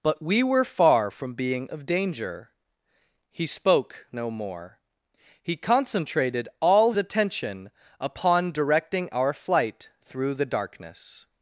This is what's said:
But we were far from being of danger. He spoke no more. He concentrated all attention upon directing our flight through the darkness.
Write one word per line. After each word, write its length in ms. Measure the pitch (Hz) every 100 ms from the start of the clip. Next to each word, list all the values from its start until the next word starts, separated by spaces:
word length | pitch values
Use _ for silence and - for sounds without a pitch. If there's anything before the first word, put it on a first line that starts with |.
But 180 | 151 156
we 200 | 156 214
were 240 | 254 262
far 460 | 254 - 165 123 104
from 240 | - 127
being 320 | 117 127 127 131
of 180 | 151
danger. 640 | 139 175 196 131 98 85 107 _ _ _ _ _ _ _ _
He 160 | -
spoke 600 | 165 - 190 165 120 - -
no 200 | 120 117
more. 480 | 110 101 87 87 _ _ _ _ _ _ _
He 160 | - 170
concentrated 920 | - 247 269 202 151 156 131 120 117 _
all 340 | 165 202 226 202
attention 760 | 196 220 208 - 113 95 95 _ _ _
upon 500 | 139 - 180 175 180
directing 580 | 151 143 156 - 185 180
our 220 | 123 135
flight 580 | 147 - 170 113 - - _
through 320 | _ 131 135
the 120 | 139 135
darkness. 800 | 113 98 - 82 - - - - _